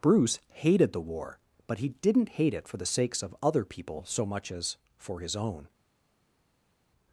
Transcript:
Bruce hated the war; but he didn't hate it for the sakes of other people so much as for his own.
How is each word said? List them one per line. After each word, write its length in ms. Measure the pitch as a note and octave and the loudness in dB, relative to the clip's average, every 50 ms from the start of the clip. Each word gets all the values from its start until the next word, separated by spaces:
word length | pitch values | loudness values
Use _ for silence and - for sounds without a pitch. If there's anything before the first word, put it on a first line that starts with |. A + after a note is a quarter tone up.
Bruce 380 | - D3 G#3+ G#3 B2+ A2+ - - _ _ - | 6 6 6 6 6 4 0 -4 _ _ -16
hated 400 | - - D#3 F#3+ G3 - - - | 0 2 4 6 6 6 4 4
the 60 | F#2 | -6
war; 400 | D#2+ E2 E2 D#2+ C#2 B1+ - _ _ _ _ _ _ | -6 -6 -8 -8 -8 -10 -12 _ _ _ _ _ _
but 100 | - A2+ | -6 -4
he 120 | G2+ C3 C#3 | -2 -2 -6
didn't 400 | B2 _ - G3 A3 B3+ A3+ - | -6 _ 2 4 4 4 2 2
hate 240 | - - D#3 D3+ G#2+ | 0 0 0 0 0
it 140 | D#2+ - | -2 -8
for 100 | - - | -10 -10
the 80 | G2 F#2 | -6 -4
sakes 360 | - - - B2 B2 - - | -2 0 0 0 0 -2 -6
of 140 | G#2 F2+ - - | -8 -8 -10 -2
other 220 | - D3 D#3 C3+ G#2 | 0 2 2 2 -2
people 400 | - - - - - D#2 - G2 | -2 -8 -12 -10 -10 -10 -10 -8
so 200 | - - - A2 | -6 -4 -2 -2
much 260 | G2+ G2+ G2+ - - | -2 -4 -6 -6 -8
as 260 | F#2+ F2 E2 - - _ _ _ _ | -8 -6 -6 -6 -6 _ _ _ _
for 220 | _ - - F#2 E2+ | _ -10 -10 -8 -8
his 160 | F2 E2+ F#2 | -6 -6 -4
own. 320 | G#2 G#2+ A2+ F2+ D2+ C#2+ - _ _ _ _ _ _ _ _ _ _ _ _ _ _ _ _ _ _ _ _ _ _ _ _ _ _ _ _ | -4 -4 -4 -6 -8 -14 -20 _ _ _ _ _ _ _ _ _ _ _ _ _ _ _ _ _ _ _ _ _ _ _ _ _ _ _ _